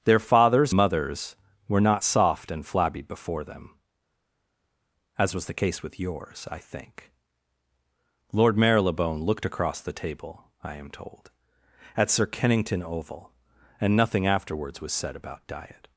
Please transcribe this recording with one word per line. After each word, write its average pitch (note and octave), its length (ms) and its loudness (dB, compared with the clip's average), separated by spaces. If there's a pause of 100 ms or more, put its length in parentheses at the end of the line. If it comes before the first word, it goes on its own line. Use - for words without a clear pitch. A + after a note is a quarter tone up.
Their A2 160 6
fathers A#2+ 540 6
mothers D#2 640 0 (320)
were G2+ 120 2
not G#2 240 4
soft F2+ 480 2
and D#2 140 -8
flabby D2+ 360 0
before D#2+ 420 -8
them, - 360 -16 (1400)
as G2 160 0
was F2+ 120 -6
the G2 60 -10
case F#2 300 -2
with - 160 -12
yours, - 520 -10
I D#2 80 -10
think." - 540 -18 (1200)
Lord G#2+ 240 4
Marylebone F2+ 680 2
looked G2+ 220 -2
across E2+ 360 -4
the - 120 -8
table, - 580 -10 (120)
I D2+ 120 -10
am C#2+ 140 -14
told, - 420 -18 (640)
at G#2+ 140 2
Sir A2 160 2
Kennington A2 580 0
Oval, E2 480 -10 (480)
and G#2 160 2
nothing A2 320 2
afterwards D#2 540 -2
was D2+ 120 -8
said - 220 -6
about - 320 -14
diet. - 500 -14